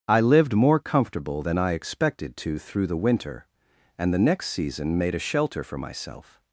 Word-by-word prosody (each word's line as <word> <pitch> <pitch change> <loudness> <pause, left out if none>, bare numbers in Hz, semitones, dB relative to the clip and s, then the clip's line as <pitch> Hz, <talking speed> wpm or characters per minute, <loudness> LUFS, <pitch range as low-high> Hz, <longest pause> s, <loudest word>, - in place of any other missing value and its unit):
I 110 +1 +6
lived 140 +3 +6
more 135 +9 +5
comfortable 75 - -2
than 85 +3 -1
I 90 -1 0
expected 80 -5 -3
to 80 -2 -5
through 100 +3 -3
the 85 -2 -3
winter, 80 - -1 0.5
and 90 +1 0
the - - 0
next - - +2
season 75 +4 -3
made 90 0 0
a - - -2
shelter 150 - -2
for 75 - -10
myself. 65 - -11
90 Hz, 185 wpm, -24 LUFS, 75-120 Hz, 0.5 s, I